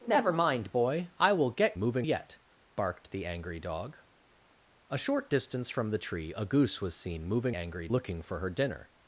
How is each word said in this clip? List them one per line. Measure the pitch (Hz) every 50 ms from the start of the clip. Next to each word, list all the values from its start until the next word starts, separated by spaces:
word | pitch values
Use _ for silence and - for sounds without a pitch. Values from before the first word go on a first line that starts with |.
| -
"Never | 233 226 247 240 196 165
mind, | 165 170 160 135 120 107 -
boy, | - 123 120 123 143 170 180 175 - -
I | 170 196 208
will | 175 139 127
get | 117 - 208 214 -
moving | 92 101 120 120 127
yet," | 123 156 131 87 - - - - _ _ _ _ _ _ _
barked | - 101 92 90 - - -
the | - 98 85
angry | 87 87 85 82 90 85 82
dog. | 85 87 80 82 101 135 156 - - _ _ _ _ _ _ _ _ _ _ _ _ _ _ _ _ _
A | 139 135
short | - - 277 285 - -
distance | 147 131 - - - 127 123 -
from | - 135 113 107
the | 107 104
tree | - - 104 85 80 80 85
a | - 110
goose | 95 135 143 139 113 - -
was | 101 90 -
seen | - - 90 85 80 80
moving | 87 107 120 117 127 113
angry | 87 87 85 82 87 85
looking | 85 117 127 - - 90 82
for | - - 95 78
her | 92 92
dinner. | 87 - 139 131 80 - - - _ _ _